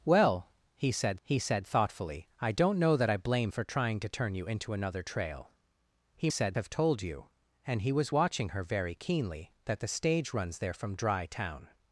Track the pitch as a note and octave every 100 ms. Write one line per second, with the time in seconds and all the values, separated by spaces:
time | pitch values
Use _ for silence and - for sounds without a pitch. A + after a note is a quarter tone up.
0 | - F#3 E3 F#2 - _ _ _ C3+ -
1 | G#2 F#2+ - C#3 - G#2+ G2 B2 G#2 -
2 | E2+ D2 - _ A#2 G#2+ F3+ G3 E3 D3
3 | A2+ G2+ A#2+ B2 A2+ - A2+ C#3+ A#2+ G#2+
4 | G2+ - A2+ F#2+ F2+ A2 - G2+ G2 F#2+
5 | - A#2 E2 C#2 - _ _ _ _ _
6 | _ _ D#3+ - G#2 G#2 G2+ - D#3+ C3
7 | F2+ C#2+ - _ _ _ - A#2 A2+ C#3
8 | D3 D3 F3 - G2+ G2 F2 G2+ F2 E2+
9 | - E3+ G#2 D#2 E2 _ - G#2+ A2+ -
10 | D#3+ E3 C#3+ A#2 F2 E2 G2 - G#2 F#2
11 | A2+ G2 F2 - F#2+ D#2 - _ _